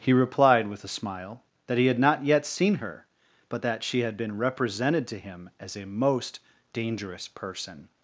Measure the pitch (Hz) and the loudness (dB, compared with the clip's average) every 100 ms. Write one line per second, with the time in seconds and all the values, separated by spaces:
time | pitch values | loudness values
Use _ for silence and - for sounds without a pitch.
0 | - 127 127 - 135 120 104 101 - - | 6 4 4 6 6 6 4 -8 -10 -8
1 | 107 92 92 117 _ _ - 123 127 120 | -8 -8 -10 -14 _ _ -2 2 4 6
2 | 139 139 139 147 147 - 190 170 107 76 | 4 4 2 2 2 0 0 2 -4 -12
3 | _ _ _ _ _ 120 120 113 - 127 | _ _ _ _ _ -4 -2 -4 -2 0
4 | 117 104 110 104 127 131 120 98 127 165 | 0 -2 -6 0 -2 0 -4 0 0 0
5 | 120 104 95 87 90 _ 98 104 98 101 | -2 -10 -10 -14 -16 _ -12 -10 -8 0
6 | 139 127 - - _ _ _ 117 113 110 | 2 2 -4 -14 _ _ _ -6 -4 -4
7 | 101 87 - - 98 90 - 78 85 _ | -6 -10 -14 -10 -10 -10 -12 -14 -20 _